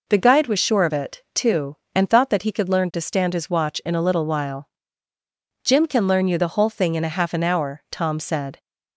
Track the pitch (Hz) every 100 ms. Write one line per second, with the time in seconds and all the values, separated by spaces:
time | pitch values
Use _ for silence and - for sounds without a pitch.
0 | _ 208 240 285 294 202 - 214 175 147
1 | 139 - _ - 240 170 139 151 _ 190
2 | 196 233 269 196 214 - 185 185 180 165
3 | - 190 180 175 - 175 156 - - 170
4 | 175 180 156 151 143 135 143 _ _ _
5 | _ _ _ _ _ _ - 277 320 247
6 | 190 190 185 170 165 - 214 - 175 165
7 | 160 170 170 165 170 180 143 139 _ -
8 | 165 156 - 156 139 - _ _ _